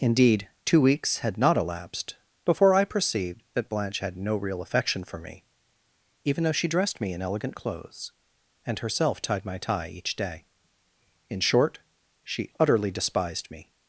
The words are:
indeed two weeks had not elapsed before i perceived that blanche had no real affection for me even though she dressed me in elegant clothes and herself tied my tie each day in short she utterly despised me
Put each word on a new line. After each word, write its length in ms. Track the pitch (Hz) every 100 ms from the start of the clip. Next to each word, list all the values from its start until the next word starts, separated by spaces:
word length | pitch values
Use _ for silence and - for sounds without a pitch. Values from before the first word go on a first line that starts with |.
indeed 480 | 120 117 123 107 - _
two 160 | - 160
weeks 380 | 131 143 - -
had 180 | 117 101
not 200 | 135 143
elapsed 600 | 85 87 90 - - - _ _
before 300 | - 165 196
i 120 | 190
perceived 580 | 196 208 - 104 90 90 _
that 160 | - 113
blanche 300 | 104 101 -
had 180 | 92 92
no 180 | 101
real 280 | 107 98 92
affection 400 | 85 123 - 98
for 160 | 90 85
me 240 | 85 82 _ _ _ _ _ _ _ _
even 180 | 147 139
though 80 | 165
she 160 | 151 165
dressed 320 | 170 196 -
me 140 | 98
in 80 | 90
elegant 320 | 92 104 131
clothes 580 | - 117 85 - - - _ _ _ _ _
and 140 | - 110
herself 420 | 113 - 156 -
tied 240 | - 101
my 140 | 98 92
tie 300 | - 95 82
each 260 | 90 -
day 300 | - 95 80 _ _ _ _ _ _ _ _ _
in 100 | 95
short 420 | - 120 151 - _ _ _ _
she 260 | - - - _
utterly 320 | 151 113 101
despised 600 | 92 - - 87 82 -
me 240 | 80 - _